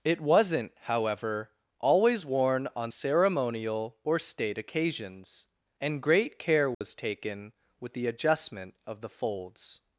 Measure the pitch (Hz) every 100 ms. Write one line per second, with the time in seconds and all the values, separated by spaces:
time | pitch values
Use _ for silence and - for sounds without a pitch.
0 | 160 165 147 180 202 156 110 _ - 117
1 | 110 104 113 107 110 _ _ _ 131 170
2 | 226 233 151 131 131 131 135 - 117 -
3 | 139 156 196 165 123 117 110 110 113 _
4 | - 165 - - 110 104 - 160 165 147
5 | 101 95 92 - - _ _ _ 143 147
6 | 143 175 233 - - 156 139 120 - -
7 | 113 104 107 101 107 _ _ _ 123 123
8 | 120 113 156 160 - 101 92 _ - 104
9 | 107 - 117 98 92 - - - _